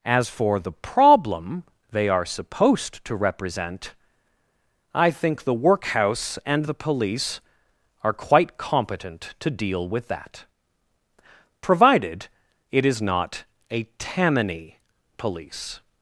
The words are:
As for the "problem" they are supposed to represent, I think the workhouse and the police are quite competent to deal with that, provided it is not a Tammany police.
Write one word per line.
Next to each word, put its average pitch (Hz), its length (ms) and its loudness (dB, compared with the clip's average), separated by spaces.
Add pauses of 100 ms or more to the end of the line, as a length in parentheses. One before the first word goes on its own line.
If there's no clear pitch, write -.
As 120 260 2
for 104 300 -2
the 90 120 -8
"problem" 180 920 2 (280)
they 107 180 0
are 92 160 2
supposed - 800 0
to 120 100 -6
represent, 92 800 -6 (1000)
I 170 180 2
think 160 320 -4
the 131 100 0
workhouse 117 920 0
and 147 200 -2
the 147 100 -6
police 123 680 -4 (640)
are 107 120 0
quite - 440 2
competent 98 840 -4
to 165 100 -4
deal 95 380 -2
with 113 200 -4
that, - 380 -10 (1160)
provided 170 680 4 (440)
it 135 140 2
is 120 160 2
not 90 420 -2 (280)
a 113 120 -4 (140)
Tammany 107 800 -2 (380)
police. 85 600 -8 (220)